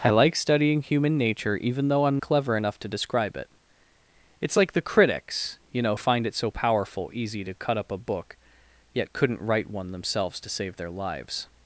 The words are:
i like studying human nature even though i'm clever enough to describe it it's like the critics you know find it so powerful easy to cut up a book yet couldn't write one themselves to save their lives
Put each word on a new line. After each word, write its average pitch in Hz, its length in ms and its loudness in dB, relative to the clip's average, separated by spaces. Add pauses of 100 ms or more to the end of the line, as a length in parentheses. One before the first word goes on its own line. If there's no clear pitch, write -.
i 123 60 6
like 120 260 6
studying 151 460 2
human 147 360 2
nature 110 400 0
even 127 300 0
though 143 180 2
i'm 139 140 2
clever 139 360 2
enough 104 240 -2
to - 80 -8
describe 104 480 -2
it 65 120 -10 (920)
it's - 160 -2
like 196 160 4
the 165 100 2
critics - 760 2 (140)
you 123 100 0
know 107 140 2
find 120 300 0
it 104 100 -4
so 113 140 -2
powerful 101 640 -2
easy 107 300 -6
to 92 100 -8
cut 113 240 -4
up 104 140 -6
a 98 60 -4
book 95 400 -6 (560)
yet 117 200 -4
couldn't 123 280 0
write 107 280 -2
one 92 220 -8
themselves 92 500 -4
to - 80 -16
save 95 260 -6
their 85 140 -8
lives 87 580 -8 (180)